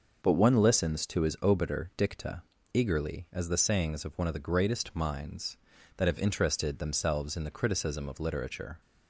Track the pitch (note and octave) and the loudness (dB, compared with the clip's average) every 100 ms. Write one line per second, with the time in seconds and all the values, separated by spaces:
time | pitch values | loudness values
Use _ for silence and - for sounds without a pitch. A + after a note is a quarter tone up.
0 | _ _ F#2+ E2 A2+ B2+ G#2+ - D#2+ D#2 | _ _ 2 6 6 8 6 4 0 -2
1 | - F2+ D#2+ D2+ G2 G2 D#2 D2 E2+ - | -2 0 0 2 2 2 2 -2 -6 -2
2 | G2+ - - F2 - _ _ B2 A#2 D#2 | -2 -2 -10 -10 -16 _ _ -2 2 0
3 | D2+ F2+ - - E2+ F2 - G2+ D#2+ D#2 | -2 -8 -8 -6 -2 0 2 0 0 -2
4 | D#2 - E2+ D2+ C#2+ F2 G2+ A#2 - E2 | -6 -2 -2 -2 0 2 2 -2 -6 -2
5 | D#2+ C#2+ D2 F2 - - _ - - - | -2 -4 -8 -10 -12 -14 _ -20 -20 0
6 | F2+ D#2+ G2+ - E2 - D2+ C#2+ D2+ D2 | 0 2 -2 2 0 0 -4 -4 -4 -2
7 | E2 D2 D2 F2 D#2 - A#2 G2 D#2+ D2 | 0 -2 -4 -6 -6 -4 -2 0 -2 -4
8 | C#2+ C#2 D#2+ D2 B1 - A1 D2 _ _ | -8 -4 -4 -4 -6 -8 -10 -12 _ _